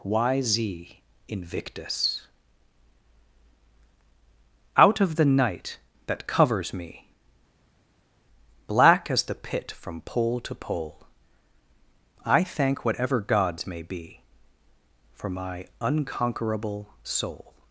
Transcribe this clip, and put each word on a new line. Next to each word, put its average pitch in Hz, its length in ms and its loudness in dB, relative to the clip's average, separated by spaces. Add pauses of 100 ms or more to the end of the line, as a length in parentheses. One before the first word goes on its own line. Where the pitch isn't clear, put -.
Y 120 380 2
Z 110 640 -4 (240)
Invictus - 920 -6 (2500)
OUT 185 240 8
of 175 160 2
the 156 100 4
night 131 520 0 (300)
that - 180 -6
covers 120 480 2
me, 87 340 -12 (1600)
Black 147 420 6
as 131 140 0
the - 100 -6
Pit - 380 -6
from 82 320 -10
pole 117 380 0
to 117 140 -10
pole, 82 520 -6 (1160)
I 135 200 2
thank 135 420 -2
whatever 123 360 0
gods 95 460 0
may 85 140 -8
be 82 400 -10 (920)
For 98 160 -6
my 92 380 -8 (120)
unconquerable 113 1080 -2 (140)
soul. - 500 -8 (160)